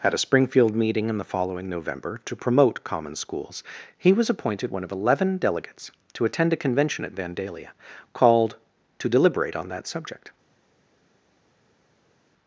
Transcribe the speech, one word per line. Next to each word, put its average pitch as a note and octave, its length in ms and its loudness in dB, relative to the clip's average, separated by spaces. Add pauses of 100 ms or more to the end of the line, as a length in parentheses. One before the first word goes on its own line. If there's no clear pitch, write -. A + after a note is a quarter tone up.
At F#2 120 2
a - 80 -2
Springfield B2 520 4
meeting A2 340 0
in G#2+ 100 -2
the F#2+ 120 -8
following F#2 380 -4
November E2 560 -6
to - 100 -6
promote B2+ 480 2
common D2+ 320 -8
schools, - 460 -10 (340)
he - 160 4
was A3 200 2
appointed - 420 -4
one F#2 140 -6
of F2 80 -10
eleven C#3 460 0
delegates F#2 520 -4 (240)
to A#2 120 -2
attend E3 280 0
a - 80 -4
convention C#3 420 0
at E2+ 120 -10
Vandalia F2+ 560 -8 (420)
called A#2 440 4 (420)
to A#2+ 100 -2
deliberate A#2+ 460 2
on F2+ 140 -8
that F#2 180 -10
subject. - 440 -12 (2250)